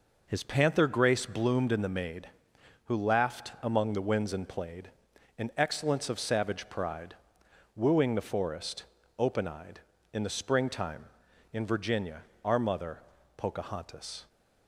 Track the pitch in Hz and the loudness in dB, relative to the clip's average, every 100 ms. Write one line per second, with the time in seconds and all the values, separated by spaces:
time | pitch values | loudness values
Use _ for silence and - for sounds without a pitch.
0 | _ _ _ 101 - 135 151 156 147 117 | _ _ _ -6 -2 4 4 6 2 6
1 | 127 123 - 104 117 127 127 110 98 92 | 4 4 0 0 2 4 2 2 0 -2
2 | 87 87 - - _ _ - _ - 117 | -4 -8 -14 -20 _ _ -20 _ -2 0
3 | 104 113 123 - - - 117 113 110 98 | 4 4 4 -2 -16 -6 0 2 2 0
4 | 98 107 104 95 90 - 85 87 - _ | 2 2 2 -4 -4 -8 -8 -10 -16 _
5 | _ - _ - 113 - 151 - 151 139 | _ -20 _ -6 -4 0 -2 0 0 0
6 | - 113 - 110 104 95 - - 87 80 | -2 -6 0 0 2 -4 -6 -4 -4 -6
7 | 85 - _ _ _ - _ 110 123 160 | -12 -18 _ _ _ -20 _ 0 4 6
8 | 131 110 - 104 90 78 - - - _ | 4 2 0 -2 -2 -4 -10 -12 -16 _
9 | _ - 123 117 92 76 90 - _ _ | _ -2 0 0 -4 -8 -14 -20 _ _
10 | _ 113 101 - - 131 127 - 87 73 | _ -4 -2 -4 0 2 2 -2 -4 -6
11 | - _ _ _ _ 110 107 110 98 113 | -16 _ _ _ _ -6 0 0 2 0
12 | 90 80 - _ 104 120 113 87 85 78 | -2 -10 -18 _ 0 2 2 0 -4 -10
13 | - _ _ - 98 92 - 90 85 78 | -18 _ _ -6 -6 -6 -8 -8 -10 -14
14 | - - - _ _ _ | -14 -14 -16 _ _ _